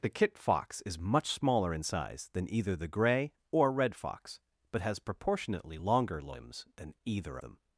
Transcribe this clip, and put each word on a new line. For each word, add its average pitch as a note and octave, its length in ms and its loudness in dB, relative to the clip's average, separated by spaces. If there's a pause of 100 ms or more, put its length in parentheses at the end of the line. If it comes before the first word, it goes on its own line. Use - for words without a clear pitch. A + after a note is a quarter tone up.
The - 80 0
kit - 260 4
fox - 460 0
is F2 180 -8
much G#2+ 300 2
smaller A2 460 2
in D#2 80 -4
size C2 500 -4
than F2+ 180 -2
either G2+ 240 2
the E2 120 -6
gray A#2+ 460 2 (180)
or C#3+ 200 4
red C3 240 2
fox, - 440 -10 (320)
but A2+ 100 -2
has G#2 160 -2
proportionately G2 800 -4
longer F#2 460 2
limbs F2+ 440 -12 (120)
than - 160 -12 (100)
either A#2 380 -4
them. - 180 -16 (180)